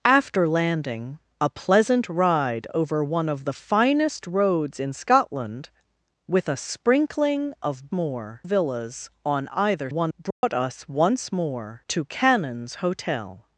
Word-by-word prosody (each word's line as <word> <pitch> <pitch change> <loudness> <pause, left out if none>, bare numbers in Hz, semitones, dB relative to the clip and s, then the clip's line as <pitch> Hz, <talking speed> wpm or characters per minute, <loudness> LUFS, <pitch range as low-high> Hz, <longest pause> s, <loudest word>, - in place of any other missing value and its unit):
After 245 - +5
landing, 150 -6 -1 0.2
a 150 - +3
pleasant 220 - +3
ride 160 -10 +2
over 155 -2 0
one 160 +2 -1
of 140 -2 -4
the 140 - -2
finest 275 - +2
roads 175 -6 +1
in 135 0 -4
Scotland, 135 - +1 0.6
with 185 -2 +1
a 145 - -1
sprinkling 285 - +1
of 140 -1 -6
more 125 - -5
villas 135 - -2
on 140 -2 -1
either 190 -9 0
one, 160 +3 -2
brought 195 +8 -2
us 130 +5 -4
once 170 - +1
more 125 - -5
to 165 -4 -1
Cannon's 140 - +1
Hotel. 150 - -4
160 Hz, 130 wpm, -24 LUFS, 135-200 Hz, 0.6 s, After